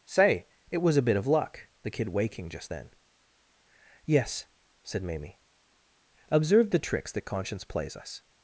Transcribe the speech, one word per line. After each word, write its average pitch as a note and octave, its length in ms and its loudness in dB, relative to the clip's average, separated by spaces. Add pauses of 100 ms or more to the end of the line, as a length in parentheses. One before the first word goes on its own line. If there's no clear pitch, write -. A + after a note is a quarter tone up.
Say, F#3 420 2 (220)
it F3+ 100 -2
was E3 180 4
a C#3 40 6
bit A#2+ 160 4
of G2+ 100 0
luck - 400 0 (160)
the G#2 80 -6
kid G#2+ 180 -4
waking F#2+ 400 -4
just D#2 220 -12
then." D2+ 220 -10 (1120)
"Yes," - 420 0 (360)
said F#2+ 200 -6
Mamie. D#2+ 360 -8 (920)
Observe F3+ 380 4
the E3+ 100 2
tricks - 320 -4
that G#2 100 -6
conscience F#2+ 420 -6
plays D2 320 -6
us. - 260 -14 (220)